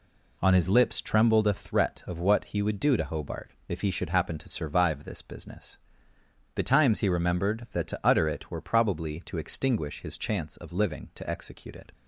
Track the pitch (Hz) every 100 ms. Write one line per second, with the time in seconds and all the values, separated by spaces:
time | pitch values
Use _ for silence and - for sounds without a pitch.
0 | _ _ _ _ 95 92 85 110 120 -
1 | - 107 113 110 104 98 - 107 87 -
2 | - 82 90 104 - 104 101 101 147 107
3 | 71 80 73 - - _ - 87 101 -
4 | 85 92 87 80 - - 78 87 87 71
5 | 71 - - - - - - - _ _
6 | _ _ _ _ _ - 92 139 143 101
7 | 101 87 87 87 98 113 117 87 82 -
8 | 117 120 78 76 - 82 - 113 110 80
9 | 80 78 - 85 78 - 135 110 73 -
10 | 82 - - 104 76 - 73 87 101 73
11 | - - - 82 - - - - - -